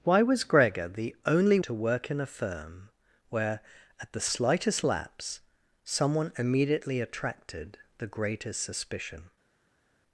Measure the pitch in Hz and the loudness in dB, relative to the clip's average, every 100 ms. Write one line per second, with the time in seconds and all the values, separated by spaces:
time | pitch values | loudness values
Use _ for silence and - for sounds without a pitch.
0 | - 190 233 254 - 156 117 92 87 101 | 4 4 4 2 6 6 6 4 -6 -6
1 | 113 - - 160 202 202 170 113 113 123 | -6 -4 2 4 6 4 2 -2 0 0
2 | - 143 135 - 107 85 80 87 98 _ | -2 -4 -4 -4 -6 -6 -10 -14 -20 _
3 | _ _ _ 113 110 107 - - - _ | _ _ _ -2 -2 -2 -8 -20 -20 _
4 | - 110 - - 120 180 220 - 147 87 | -10 -6 -4 2 2 4 2 0 0 -2
5 | - - - - _ _ _ _ - - | -4 -12 -12 -12 _ _ _ _ -8 0
6 | 143 156 160 - 123 135 139 151 147 127 | 0 2 -2 -2 0 2 2 0 0 -4
7 | 113 - 127 - - 82 76 - - - | -4 -6 -6 -8 -12 -12 -12 -16 -20 -12
8 | 110 - 104 107 113 95 - 95 - 95 | -10 -4 -2 -2 -6 -8 -6 -8 -8 -8
9 | - 80 85 _ _ _ _ _ _ _ | -8 -12 -18 _ _ _ _ _ _ _
10 | _ | _